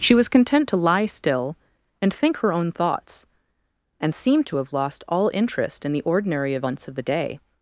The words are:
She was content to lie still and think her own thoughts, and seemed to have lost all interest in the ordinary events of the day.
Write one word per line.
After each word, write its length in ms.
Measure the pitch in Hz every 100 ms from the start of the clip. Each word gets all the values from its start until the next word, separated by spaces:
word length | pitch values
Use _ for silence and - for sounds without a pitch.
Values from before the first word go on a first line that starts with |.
She 140 | -
was 140 | 240 240
content 380 | 262 247 285 285
to 80 | 185
lie 280 | 170 185
still 520 | 214 - 156 127 127 170 _ _ _ _
and 100 | 196
think 260 | - 311 311
her 140 | 214
own 200 | 170 170
thoughts, 560 | - 175 - - - - _ _ _ _ _ _ _
and 160 | 156
seemed 340 | - 254 302 294
to 100 | 143
have 160 | 131
lost 320 | 139 139 - -
all 200 | 170 208
interest 500 | 196 240 - 113 -
in 80 | 143
the 100 | 147
ordinary 520 | - 180 202 147 139
events 340 | 135 131 123 -
of 60 |
the 80 | 131
day. 380 | 127 151 131 123 _ _